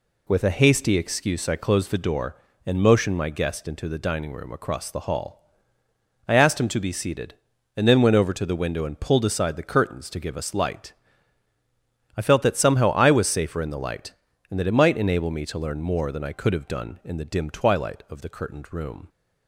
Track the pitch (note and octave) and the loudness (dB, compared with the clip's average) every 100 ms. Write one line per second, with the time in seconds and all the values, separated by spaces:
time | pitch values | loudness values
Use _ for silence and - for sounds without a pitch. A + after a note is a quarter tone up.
0 | _ _ - F#2+ G2 - C#3 C3+ - F#2 | _ _ -2 0 0 4 6 6 2 0
1 | - - G#2 F2 - E2 - G2+ F#2+ G2+ | 0 -6 -4 -4 -4 -4 2 2 2 -2
2 | F2+ D2 B1+ - _ _ - F#2 G#2 A#2 | -2 -2 -4 -10 _ _ -6 2 6 6
3 | - F2+ D#2 D#2 D2 - - D2+ E2+ D#2+ | 4 -2 -4 -2 -4 -4 -10 -8 -8 -4
4 | F2 D#2+ D2+ C2+ B1 A#1+ - C#2 - D2+ | -4 -4 -6 -10 -12 -12 -8 -8 -6 -8
5 | - D2+ - _ _ _ _ _ _ _ | -4 -6 -6 _ _ _ _ _ _ _
6 | _ _ - A#2 D3 - A#2 A2+ F#2+ F2 | _ _ 0 4 4 2 -2 -2 -4 -6
7 | F#2 D#2+ A#1 _ _ _ _ - G#2+ B2+ | -6 -8 -10 _ _ _ _ 2 6 8
8 | A#2+ G#2+ F#2+ F#2 F2 F2 E2+ E2 D2+ D2 | 8 6 4 -2 -4 -2 -2 -2 -6 -6
9 | - C3+ A2 - F2 D2+ - C#3 A#2 B1+ | 2 2 2 0 -4 -4 0 0 0 -6
10 | - F2+ D#2+ C#2+ - G2 D2+ G1+ - _ | -12 -8 -8 -8 -6 -2 -4 -4 -20 _
11 | _ _ _ _ _ _ _ _ _ _ | _ _ _ _ _ _ _ _ _ _
12 | _ - A2+ C#3 B2 - C#3 C3 A2 C2 | _ -6 2 4 4 2 2 4 2 4
13 | C3 C#3 F#2 F#2+ D#2 E2 D#2 C#2+ C2 A1 | 4 4 2 -2 -4 -4 -6 -6 -8 -8
14 | - _ _ _ _ F#2+ F2+ A#2 D#3+ B2 | -14 _ _ _ _ -4 0 4 4 4
15 | G2+ F2 E2 D#2+ D2+ E2 D#2+ D2 E2+ F2 | 0 0 -2 -4 -6 -6 -6 -4 -2 -2
16 | D2 C#2+ D2 - A2+ F2 C#2 C2+ A#1 - | -2 -6 -8 -4 -2 -2 -4 -8 -8 -12
17 | - E2 D2 F2+ D2+ - A#2 F#2 A#1 - | -10 -8 -4 -4 -4 0 0 2 -2 -10
18 | - C#2+ C#2+ - D#2 D2 C#2+ E2+ D2 G1+ | -16 -14 -14 -10 -10 -10 -12 -8 -8 -10
19 | - _ _ _ | -18 _ _ _